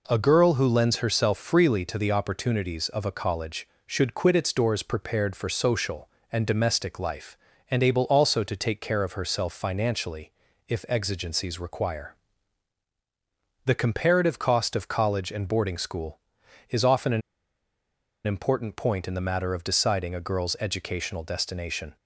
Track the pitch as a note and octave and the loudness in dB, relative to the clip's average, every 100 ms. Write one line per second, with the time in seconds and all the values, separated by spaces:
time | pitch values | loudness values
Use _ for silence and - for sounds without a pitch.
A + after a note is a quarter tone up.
0 | - A#2 C#3 D#3+ F3 C3 C3+ A#2 A#2 A2 | 2 2 6 8 8 6 4 4 4 2
1 | A2+ - A2 G2+ - E3+ E3+ G#2 F2 G2+ | 0 2 2 0 2 4 6 4 -2 -2
2 | G#2 G2+ G2+ F#2+ B2+ A2 F2+ E2 - A2 | 0 0 0 -2 0 0 -2 -4 -4 -4
3 | G2 - F#2+ E2 D#2+ - - _ _ - | -4 -2 -2 -2 -6 -10 -14 _ _ 0
4 | C3 - F3+ F3 - - A2+ G#2+ - A2 | 0 4 4 4 0 0 2 2 -2 -4
5 | - A2 G2+ G2 F#2 - B2 A2+ - D2+ | -2 0 0 -2 -6 0 0 0 -2 -8
6 | - _ _ A#2 A2 G#2+ A#2 - F#2 - | -12 _ _ -2 0 2 2 0 -4 -6
7 | F2+ D2 - - _ _ _ B2+ B2+ B2 | -6 -6 -14 -20 _ _ _ 2 4 4
8 | B2+ C#3 D3 A#2 G#2 G2+ - G#2 - G#2+ | 4 4 4 2 -2 -2 -4 -4 -2 -2
9 | F#2+ - F2+ - F2+ - G2 F#2+ A#2 G#2+ | -2 -4 -4 -2 -4 -4 -4 -2 -2 -2
10 | F2+ D#2+ D#2 _ _ _ _ A#2 - B2 | -6 -10 -14 _ _ _ _ -6 -2 -2
11 | G2 F#2 E2+ D#2+ F#2 F2 F2 - F#2+ D#2 | -2 -6 -4 -6 -6 -8 -10 -4 -4 -4
12 | C#2+ _ _ _ _ _ _ _ _ _ | -12 _ _ _ _ _ _ _ _ _
13 | _ _ _ _ _ _ - C3 A#2+ - | _ _ _ _ _ _ -2 0 0 0
14 | E3 F3+ E3+ - - A#2+ - G#2+ - - | 2 4 2 0 2 2 2 -4 -4 0
15 | G#2+ G2+ F#2+ G#2+ F#2+ A2 G2 E2+ - F2 | 2 0 -4 -6 0 0 0 -4 -6 -6
16 | D#2+ - _ _ _ - _ A#2+ B2+ C3 | -8 -10 _ _ _ -20 _ 2 4 2
17 | C3 A2+ - _ _ _ _ _ _ _ | 2 -2 -4 _ _ _ _ _ _ _
18 | _ _ G#2+ G2 - C3 A2+ - B2 G2 | _ _ -4 -2 0 -2 -4 -2 -2 -2
19 | F2+ F#2 F#2 F#2 F2+ F2+ F#2 - A#2 G2 | -2 -4 -2 -2 -2 -4 -2 0 2 0
20 | F2 F2+ E2+ F#2 F2 - G#2 F#2+ - F2 | -2 -6 -4 -2 -2 -4 -6 -6 -6 -6
21 | - F2 D#2+ F2 - F2+ E2+ - D2+ - | -6 -8 -6 -6 -4 -6 -6 -8 -10 -14